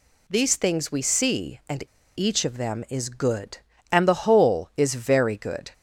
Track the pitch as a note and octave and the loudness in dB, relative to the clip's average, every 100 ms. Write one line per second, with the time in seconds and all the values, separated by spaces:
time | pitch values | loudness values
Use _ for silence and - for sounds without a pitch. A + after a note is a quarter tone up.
0 | _ _ _ G#3 C4 - F#3 E3 D3 C#3+ | _ _ _ 0 0 0 0 0 -2 -4
1 | C3 - B3+ D3 D2+ C3 - C#3 - _ | -2 0 0 -2 -6 -14 -10 -10 -10 _
2 | _ - G3+ G#3 D#3+ B2 A#2+ A2 A#2+ C3 | _ -4 -2 0 -4 -4 -6 -6 -6 -8
3 | B2 B2 B2+ A2+ G2 - _ _ _ F3 | -8 -2 -2 -2 -8 -18 _ _ _ 2
4 | F#3 F3 G#3+ A3 C#3 F2 F2 - C#3+ B2+ | 2 2 4 6 6 2 -4 -2 -2 -2
5 | A2+ C3+ A#2 G#2 G#2 F2 - _ | 2 2 2 -2 -6 -8 -12 _